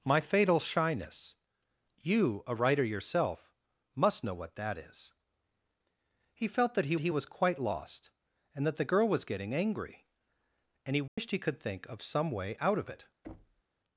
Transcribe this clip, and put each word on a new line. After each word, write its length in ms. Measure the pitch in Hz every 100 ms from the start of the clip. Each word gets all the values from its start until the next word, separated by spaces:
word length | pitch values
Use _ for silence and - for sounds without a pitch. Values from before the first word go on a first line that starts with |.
"My 160 | 135 151
fatal 400 | - 202 190 165
shyness! 760 | - - 160 135 80 - - - _ _ _ _ _ _
You, 460 | 151 220 156 101 -
a 80 |
writer 280 | 113 123 143
yourself, 680 | 117 104 - 175 127 82 _ _ _ _ _
must 300 | 131 196 -
know 100 | 107
what 220 | 90 82
that 220 | - 107 90
is!" 360 | 78 - - _ _ _ _ _ _ _ _ _ _ _ _
He 140 | _ 220
felt 260 | - 240
that 120 | -
he 120 | 147 165
he 120 | 165
was 160 | 147 -
quite 320 | - 180 175
lost, 520 | 117 85 71 - - _ _ _ _
and 120 | 143 147
that 100 | 151
the 80 |
girl 240 | 151 196 226
was 160 | 151
getting 300 | - 98 101
angry, 520 | 139 214 165 82 - _ _ _ _ _ _ _ _ -
and 80 |
he 80 | 143
wished 300 | 135 - -
he 60 | 190
could 220 | - 143
think 280 | 110 95 -
of 140 | 117
some 280 | - 147 160
way 260 | 107 98 110
out 180 | 160 202
of 100 | -
it. 180 | - - _ - - _ _ _ _ _